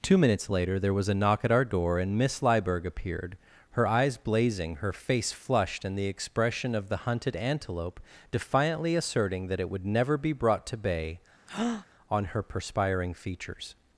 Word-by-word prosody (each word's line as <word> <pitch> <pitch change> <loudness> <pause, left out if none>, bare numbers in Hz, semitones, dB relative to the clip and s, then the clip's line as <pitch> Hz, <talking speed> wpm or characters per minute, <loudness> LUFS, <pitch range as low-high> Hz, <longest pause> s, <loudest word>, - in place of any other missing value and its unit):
Two 195 - +6
minutes 120 - +4
later, 95 0 +1
there 100 0 +1
was 100 +1 0
a - - +4
knock 105 +2 +3
at 120 - +3
our 125 +3 +6
door 85 -5 0
and 95 +3 0
Miss 135 +2 +2
Lyberg 100 -9 +3
appeared, 90 +3 -7 0.3
her 120 - +3
eyes 120 +4 +3
blazing, 110 -8 0
her 95 +5 -3
face 120 +5 0
flushed - - 0
and 95 0 -4
the 100 0 -1
expression 115 +4 -1
of 105 -3 -3
the - - -4
hunted 120 +2 -1
antelope 95 - -4 0.3
defiantly 160 +4 +1
asserting 95 - 0
that 95 0 -2
it 90 - -2
would 95 -1 -6
never 120 +9 +2
be 155 +2 -1
brought 115 -7 +2
to 125 - -5
bay, 80 -5 -3 0.9
on 105 -1 +1
her 85 - -4
perspiring 95 -2 -1
features. 90 +1 -9
100 Hz, 175 wpm, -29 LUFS, 95-120 Hz, 0.9 s, Two